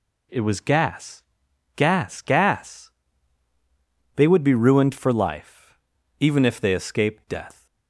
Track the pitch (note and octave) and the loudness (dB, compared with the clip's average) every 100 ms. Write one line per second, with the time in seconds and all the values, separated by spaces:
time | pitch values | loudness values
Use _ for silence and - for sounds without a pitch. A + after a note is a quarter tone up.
0 | _ _ _ B2+ G#2+ G2 - D3 C#3 - | _ _ _ -4 -4 -4 -2 0 -2 -6
1 | - - _ _ _ _ _ - D3 F#3 | -20 -20 _ _ _ _ _ -2 0 0
2 | A#2+ - - C#3 G3 G#2+ - - - _ | -4 -12 -2 0 2 -2 -10 -20 -20 _
3 | _ _ _ _ _ _ _ _ _ _ | _ _ _ _ _ _ _ _ _ _
4 | _ - D3+ F#3 C#3 B2 A#2+ C#3 C3+ - | _ 0 4 4 2 2 4 4 2 0
5 | C3 A2+ F#2 D2+ - - _ _ _ _ | -2 0 -2 -4 -16 -20 _ _ _ _
6 | _ _ C#3+ C#3+ B2 - G#2 F2+ - - | _ _ 0 2 0 0 -2 -2 -4 -2
7 | G#2+ G#2+ _ E2 D#2+ - _ _ | -2 -4 _ -12 -12 -20 _ _